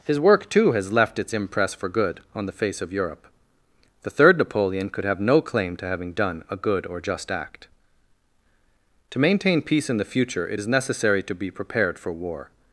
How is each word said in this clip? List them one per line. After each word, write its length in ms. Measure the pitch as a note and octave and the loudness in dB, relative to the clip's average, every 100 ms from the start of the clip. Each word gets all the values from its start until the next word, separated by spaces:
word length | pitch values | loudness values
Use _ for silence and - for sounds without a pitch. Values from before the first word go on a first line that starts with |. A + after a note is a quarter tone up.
His 160 | - D3 | -2 2
work, 300 | E3+ G3+ - | 6 4 4
too, 220 | A#3+ A3 | 4 4
has 200 | A2 F#2 | 2 2
left 280 | A2+ A2 - | 4 4 2
its 140 | G2 | -4
impress 400 | A2 G2 - F#2+ | -4 -2 -2 -2
for 160 | - F#2+ | -2 -4
good 320 | G#2 G2 E2 _ | 0 0 -4 _
on 120 | G#2 | -8
the 60 | F#2+ | -8
face 300 | - G#2 F#2 | -2 -4 -4
of 120 | F2 | -6
Europe. 340 | F#2+ F2 D2+ - _ _ _ _ _ _ _ | -4 -4 -6 -18 _ _ _ _ _ _ _
The 60 | - | -8
third 280 | - D#3 F3 | 6 6 6
Napoleon 520 | - A2 G2 F#2+ G2 | 0 0 0 0 -4
could 160 | - | -4
have 140 | G2 F#2+ | -4 0
no 220 | G#2 D3+ | 2 2
claim 360 | D#3 A2+ F2+ F2 | 2 -4 -2 -6
to 100 | F#2 | -6
having 260 | F2+ F2+ | -6 -6
done 300 | F2 G2+ E2 - | -2 -4 -4 -10
a 60 | |
good 300 | G2 A2 F#2+ E2+ | -4 -2 -2 -4
or 120 | F2 | -8
just 320 | F#2 F2 - | -6 -6 -6
act. 360 | F#2 D2+ - - _ _ _ _ _ _ _ _ _ _ _ _ _ _ | -8 -8 -16 -20 _ _ _ _ _ _ _ _ _ _ _ _ _ _
To 80 | C3 | 0
maintain 420 | D3 G3+ F#3+ E3 | 2 2 2 0
peace 280 | - D#3 C#3 | 2 -2 0
in 80 | A2+ | -4
the 80 | |
future 420 | G2 B2+ B2 - F2 | -2 -2 -2 -2 -6
it 140 | G#2+ | -6
is 80 | G#2 | -2
necessary 560 | C3 B2+ A2+ G#2+ G2 | -2 -2 -2 0 0
to 120 | - | -2
be 160 | F#2 G2 | -6 -8
prepared 480 | - G2 A#2 F#2 - | -8 -6 -2 -2 -2
for 140 | F#2+ | -10
war. 380 | E2+ F2 D#2 B1+ _ _ | -8 -8 -8 -12 _ _